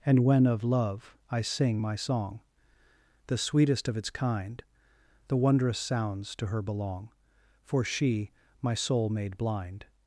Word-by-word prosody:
And 130 -3 +7
when 130 0 +7
of 115 -3 +1
love 120 -3 -1
I 120 -2 -1
sing 115 -2 +1
my 110 -1 -2
song, 110 -3 -3 0.9
The - - -1
sweetest 150 -5 +3
of 115 -3 -2
its 110 - -4
kind, 115 -3 -3 0.7
The 135 - 0
wondrous 130 -3 +4
sounds 105 -5 -3
to 115 - -5
her 110 +2 -3
belong, 100 0 -6 0.5
For 135 -3 0
she 110 -6 0 0.3
my 120 -3 0
soul 115 -1 +1
made 100 -3 -4
blind. 100 -3 -5
115 Hz, 150 wpm, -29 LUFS, 105-125 Hz, 0.9 s, And